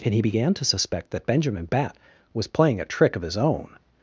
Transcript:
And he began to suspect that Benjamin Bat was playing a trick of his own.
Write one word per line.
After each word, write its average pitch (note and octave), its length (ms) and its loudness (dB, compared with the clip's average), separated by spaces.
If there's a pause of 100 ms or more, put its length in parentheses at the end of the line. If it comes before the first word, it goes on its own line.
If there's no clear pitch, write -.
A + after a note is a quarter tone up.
And G#2+ 100 2
he G#2+ 80 2
began A2+ 360 0
to C#3 100 -8
suspect - 460 -4
that - 160 -6
Benjamin A#2 380 0
Bat C3 320 -2 (360)
was A2+ 140 -4
playing D3 320 2
a E2 60 -6
trick - 300 2
of F#2 60 -4
his E2 160 -6
own. A2 320 0 (340)